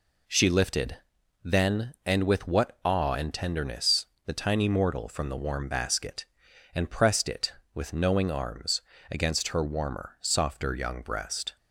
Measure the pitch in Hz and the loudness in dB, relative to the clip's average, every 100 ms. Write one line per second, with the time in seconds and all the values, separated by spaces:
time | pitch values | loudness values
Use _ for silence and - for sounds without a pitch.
0 | _ _ _ - 98 90 95 - 64 - | _ _ _ 2 4 4 2 0 -4 -8
1 | _ _ _ _ 85 95 95 104 120 - | _ _ _ _ 0 4 4 0 -4 -6
2 | - 98 95 98 - 90 123 _ 90 92 | 0 2 4 2 4 2 2 _ 0 2
3 | 73 65 78 - 90 82 69 57 - - | 2 0 -2 -4 -4 -2 -4 -2 0 0
4 | - _ - 80 104 107 104 98 95 69 | -2 _ -8 -4 0 2 4 4 2 0
5 | 55 - 71 65 73 69 69 64 - - | -8 -6 -4 -4 -2 -2 -2 -4 -2 -4
6 | - - - _ _ - - 90 87 - | -4 -12 -16 _ _ -20 -8 -4 -4 4
7 | 113 - - - - - _ 73 71 80 | 4 4 -2 -4 -8 -8 _ -10 -6 0
8 | 90 98 95 71 62 - - - _ - | 2 2 0 -2 -4 -6 -4 -6 _ -20
9 | - 78 80 80 - 85 76 76 73 52 | -10 -2 0 0 -2 -2 0 -2 -4 -6
10 | - _ - - 76 - 69 64 62 62 | -10 _ -2 0 0 -2 -4 -2 -4 -6
11 | 58 55 50 - - _ _ | -6 -6 -6 -8 -8 _ _